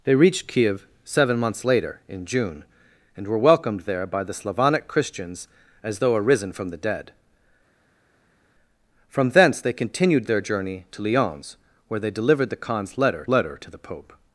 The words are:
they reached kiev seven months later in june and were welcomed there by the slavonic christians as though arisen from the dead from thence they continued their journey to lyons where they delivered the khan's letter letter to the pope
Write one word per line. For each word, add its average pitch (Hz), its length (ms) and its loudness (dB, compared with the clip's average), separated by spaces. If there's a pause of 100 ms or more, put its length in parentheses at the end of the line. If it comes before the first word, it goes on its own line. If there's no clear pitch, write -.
they 135 120 4
reached 175 320 6
kiev 104 400 0 (160)
seven 123 340 2
months 117 260 -2
later 110 440 0
in 95 180 -10
june 87 380 -4 (520)
and 98 120 -10
were 110 100 -2
welcomed 123 440 4
there 95 260 -4
by 95 160 -4
the 95 100 -8
slavonic 123 540 -2
christians 90 600 -6 (360)
as 107 160 -6
though 123 160 2
arisen 104 380 2
from 95 160 -8
the 85 80 -10
dead 95 340 -6 (2000)
from 131 220 2
thence 160 300 4
they 120 120 -2
continued 135 540 0
their 107 140 0
journey 95 520 -6
to 104 100 -12
lyons 104 540 -2 (320)
where 110 120 -4
they 107 100 -4
delivered 123 380 2
the 107 80 -8
khan's 104 400 -6
letter 123 300 0
letter 87 320 0
to - 120 -18
the 82 80 -16
pope - 360 -16 (200)